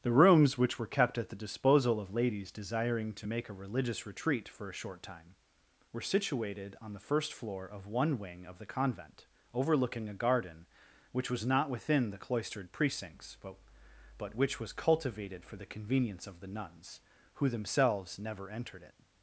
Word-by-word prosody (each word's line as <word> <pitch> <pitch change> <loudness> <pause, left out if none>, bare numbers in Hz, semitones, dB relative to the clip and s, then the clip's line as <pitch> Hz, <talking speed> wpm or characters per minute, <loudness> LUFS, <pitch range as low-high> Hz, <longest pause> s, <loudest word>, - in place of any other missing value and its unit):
The 120 - +1
rooms 150 -1 +9
which 125 +2 +2
were 115 - -3
kept 125 -3 +3
at 115 - -4
the - - -9
disposal 115 +3 +4
of 95 -2 -9
ladies 105 -4 -1
desiring 115 +1 -2
to 105 +1 -10
make 115 +2 -4
a 100 -2 -11
religious 115 +3 -3
retreat - - -1
for - - -10
a - - -8
short - - -9
time 85 +3 -14 0.6
were 115 - -7
situated 110 - -1
on 110 -2 -11
the 100 - -12
first 150 +6 0
floor 95 -5 -8
of 100 -1 -13
one 125 +8 +1
wing 90 -4 -11
of 90 0 -15
the 110 - -12
convent 130 +2 -4 0.3
overlooking 125 -4 +1
a 105 - -8
garden 95 -8 0 0.4
which 130 +1 -2
was 125 -3 -2
not 135 +3 +3
within 125 -2 +1
the 100 - -10
cloistered 105 -5 -4
precincts, - - -3
but 95 -1 -12 0.6
but - - -8
which 135 +3 +1
was 115 -2 -7
cultivated 110 - 0
for 105 - -13
the 100 - -11
convenience 110 -1 -2
of 95 -3 -14
the 95 - -13
nuns, 90 -4 -10 0.4
who 140 - +2
themselves 115 - +1
never 100 -1 -8
entered 115 +3 -9
it. - - -21
115 Hz, 180 wpm, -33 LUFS, 100-130 Hz, 0.6 s, rooms